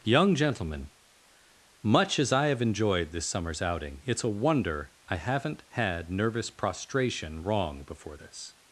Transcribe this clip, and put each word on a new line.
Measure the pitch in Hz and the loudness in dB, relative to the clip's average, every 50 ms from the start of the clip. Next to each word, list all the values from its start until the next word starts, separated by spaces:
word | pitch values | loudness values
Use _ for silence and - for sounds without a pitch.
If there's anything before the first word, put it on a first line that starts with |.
| - | 4
"Young | 110 117 147 185 202 180 | 6 6 6 8 6 6
gentlemen, | 131 151 147 113 - 92 78 76 69 67 69 _ _ _ _ _ _ _ _ _ _ _ _ _ _ _ _ _ _ - | 4 4 2 2 -2 -4 -6 -4 -6 -8 -12 _ _ _ _ _ _ _ _ _ _ _ _ _ _ _ _ _ _ 2
much | 107 110 165 196 190 - | 6 6 6 4 4 0
as | - 143 117 131 | 0 2 2 2
I | 131 147 | 2 4
have | 151 139 117 | 2 2 2
enjoyed | 120 113 101 98 110 104 95 87 85 78 | 0 0 2 2 2 2 2 2 0 -2
this | 82 85 80 | -4 -6 -4
summer's | - - 101 85 82 80 - | -4 -4 -4 -4 -4 -4 -2
outing, | 92 87 85 82 76 73 71 71 - | -2 -2 -2 -2 -4 -8 -12 -10 -4
it's | - 120 - - | -4 -4 -2 -2
a | 117 | -2
wonder | 104 101 117 156 160 135 95 87 78 73 73 - - _ _ | -2 0 2 2 2 2 0 0 -2 -4 -6 -10 -16 _ _
I | - 98 | -6 -4
haven't | 85 78 123 131 139 - 156 151 - - - | -4 -2 -2 -2 -2 -2 -6 -8 -8 -14 -8
had | - 127 113 98 87 85 85 82 | -4 -2 -2 0 -2 -4 -4 -4
nervous | 92 95 107 117 110 117 110 - | -2 0 0 0 0 -4 -6 -6
prostration | - - - 101 95 - - - - 135 127 120 - - - 78 78 80 | -6 -4 -4 -4 -4 -6 -10 -4 -2 0 0 0 -2 -6 -8 -8 -10 -6
wrong | 80 98 107 104 92 78 71 69 69 | -2 0 0 0 0 -2 -4 -10 -12
before | - 82 - - 80 73 | -14 -14 -14 -14 -16 -14
this. | 71 - - - - - - - _ _ _ | -14 -18 -18 -16 -16 -18 -18 -20 _ _ _